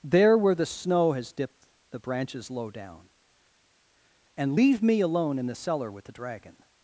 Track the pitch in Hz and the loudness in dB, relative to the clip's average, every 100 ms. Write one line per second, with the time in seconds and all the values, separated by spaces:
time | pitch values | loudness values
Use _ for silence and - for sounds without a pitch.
0 | 147 175 208 226 202 170 165 - 180 180 | 4 6 6 6 4 2 -2 -4 0 2
1 | 165 135 120 - 135 _ _ _ _ 117 | 2 0 -6 -8 -8 _ _ _ _ -12
2 | - 127 131 131 - 127 113 110 98 82 | -6 -4 -4 -8 -10 -8 -8 -12 -16 -18
3 | 92 _ _ _ _ _ _ _ _ _ | -20 _ _ _ _ _ _ _ _ _
4 | _ _ _ - 139 151 269 240 226 220 | _ _ _ -4 -2 2 4 4 2 2
5 | 175 170 156 135 123 117 - 156 113 101 | 2 0 -2 -2 -4 -6 -6 -4 -4 -10
6 | - - 123 107 87 - _ _ | -16 -12 -12 -12 -16 -20 _ _